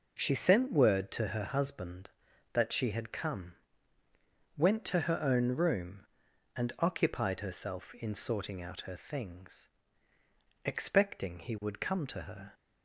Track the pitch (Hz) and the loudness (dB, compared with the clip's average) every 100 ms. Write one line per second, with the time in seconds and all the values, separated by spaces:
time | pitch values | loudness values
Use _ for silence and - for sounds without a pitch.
0 | _ - - 135 - 214 254 170 120 95 | _ -6 0 2 6 6 6 6 6 6
1 | 95 - 104 107 101 139 139 - 90 90 | 0 -4 -2 -2 -2 -2 -2 -4 -8 -8
2 | 95 _ _ _ _ - 110 - 120 104 | -14 _ _ _ _ 0 0 0 0 -2
3 | 113 - 160 113 87 - _ _ _ _ | -6 -6 -4 -4 -8 -16 _ _ _ _
4 | _ _ _ _ _ - 170 220 - 175 | _ _ _ _ _ 2 2 2 0 0
5 | 151 165 147 127 123 127 175 104 87 101 | 2 0 4 4 4 2 2 0 -4 -12
6 | - _ _ _ _ - 120 - 175 - | -18 _ _ _ _ -4 -4 0 0 2
7 | - - 104 95 101 - 104 92 - 240 | 0 2 -2 0 -4 -4 -6 -8 -10 -8
8 | 110 104 - 107 - 92 87 90 - 90 | -4 -2 -2 -2 -2 -6 -8 -8 -10 -12
9 | - 143 101 87 92 - - _ _ _ | -8 -8 -6 -12 -14 -16 -16 _ _ _
10 | _ _ _ _ _ _ - - - 190 | _ _ _ _ _ _ -8 -4 2 2
11 | 202 - 90 87 - 110 104 101 - 190 | 2 -4 -8 -8 -6 -4 -4 -6 -4 -4
12 | 143 92 80 101 101 - _ _ | -4 -6 -8 -12 -14 -18 _ _